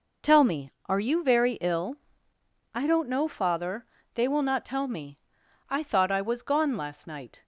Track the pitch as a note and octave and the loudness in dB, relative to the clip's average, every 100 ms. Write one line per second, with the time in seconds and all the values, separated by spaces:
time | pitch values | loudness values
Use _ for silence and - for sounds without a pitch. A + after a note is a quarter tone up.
0 | _ _ - D4+ B3+ D3+ C3+ _ - G3 | _ _ 4 6 6 0 -6 _ -2 -2
1 | G#3+ E4 C#4+ A#3+ B3 A#3+ F3+ E3 F#3+ C#4+ | 0 0 4 4 2 0 0 0 -2 -8
2 | _ _ _ _ _ _ _ A#3+ D4 E4 | _ _ _ _ _ _ _ -4 0 0
3 | B3+ C4 D4+ - F#3 E3+ F3 G#3+ _ _ | 0 -2 -2 -2 -2 0 -2 -6 _ _
4 | _ - B3+ D4 C4+ C4+ - C4+ C#4 G3 | _ -2 0 0 0 -2 -4 -4 -4 -6
5 | C#3+ C#3+ _ _ _ _ _ C#4 D4+ G3 | -8 -14 _ _ _ _ _ -6 0 0
6 | F#3 G3 G3+ A#3+ - D4 D4+ A3 D3 D3 | 2 0 -2 -6 0 0 0 -2 -6 -10
7 | - D3 B2 - | -12 -12 -12 -18